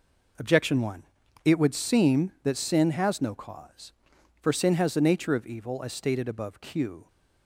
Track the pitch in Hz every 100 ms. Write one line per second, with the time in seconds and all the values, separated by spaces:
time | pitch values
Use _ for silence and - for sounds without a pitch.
0 | _ _ _ - 123 160 - 135 113 92
1 | - _ _ _ 156 165 151 - - 240
2 | 160 135 185 _ 139 127 - 160 165 156
3 | 196 190 123 101 - 95 73 _ - _
4 | _ _ _ _ 160 143 180 170 175 156
5 | 156 180 - 131 - 113 113 131 127 -
6 | 143 127 120 110 104 - - 160 117 82
7 | - _ _ _